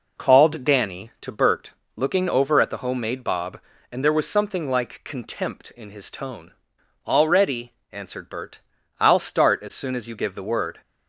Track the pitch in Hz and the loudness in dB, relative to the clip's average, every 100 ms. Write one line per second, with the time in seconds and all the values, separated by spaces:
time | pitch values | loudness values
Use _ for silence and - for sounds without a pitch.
0 | _ - - 131 156 147 131 135 104 90 | _ -4 6 8 8 2 0 2 0 -6
1 | 110 _ - 107 127 87 - _ _ - | -14 _ -12 0 2 2 -6 _ _ -6
2 | 139 185 185 131 139 147 110 110 127 127 | -2 0 0 0 2 2 2 -2 -4 -4
3 | 113 131 113 90 90 107 _ _ _ 123 | -4 -6 -4 -2 -4 -10 _ _ _ -2
4 | 143 156 151 208 208 185 147 127 123 - | 0 0 0 -2 -2 -4 -2 -2 -4 -12
5 | - 135 113 - 170 - - - 107 104 | -10 -10 -10 -6 -6 -8 -18 -16 -16 -12
6 | - - 135 104 82 _ _ _ _ _ | -12 -10 -10 -10 -16 _ _ _ _ _
7 | - 135 156 180 185 120 120 _ _ 101 | 0 2 4 4 2 0 -10 _ _ -12
8 | 95 - 85 87 95 - _ _ _ _ | -10 -12 -10 -10 -10 -16 _ _ _ _
9 | 117 180 - - 139 101 104 - 131 127 | 4 4 0 2 2 2 -4 -8 -6 -6
10 | 110 110 107 98 98 113 85 - _ _ | -8 -6 -6 -4 -4 -2 -4 -8 _ _